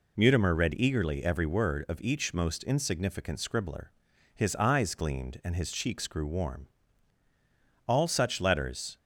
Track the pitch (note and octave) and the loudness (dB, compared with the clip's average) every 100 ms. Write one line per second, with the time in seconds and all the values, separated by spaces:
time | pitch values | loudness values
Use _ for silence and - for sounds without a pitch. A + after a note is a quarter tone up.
0 | _ - A2+ C3+ F#2+ E2 E2+ D#2 B2+ C3 | _ 4 6 8 6 4 2 2 2 2
1 | D#2+ C#2+ E2+ E2+ F2 F#2+ G#2 D2 - E2 | 0 0 0 0 0 0 0 -2 -4 -6
2 | A#2 D3 - E2+ E2+ - - C#3 - E2+ | -4 -4 -2 -2 -2 -2 -2 -2 -2 -2
3 | G2 - - D2 - A#2 F#2 - - _ | -4 -4 -8 -8 -4 -4 -4 -10 -14 _
4 | _ _ _ - G#2 - A2 C#3+ F#2+ - | _ _ _ -2 -2 2 2 2 0 -2
5 | D#2+ C2+ B1+ - F#2 F2 D#2+ - B2+ - | -2 -2 -6 -8 -4 -4 -4 -4 -4 -6
6 | - - D2+ F2 D#2 B1+ C2+ _ _ _ | -6 -4 -4 -2 -4 -6 -16 _ _ _
7 | _ _ _ _ _ _ _ _ - B2+ | _ _ _ _ _ _ _ _ 0 2
8 | E3+ - B2 - F#2 D#2+ C2 B1 - - | 2 2 0 2 2 2 0 -6 -12 -14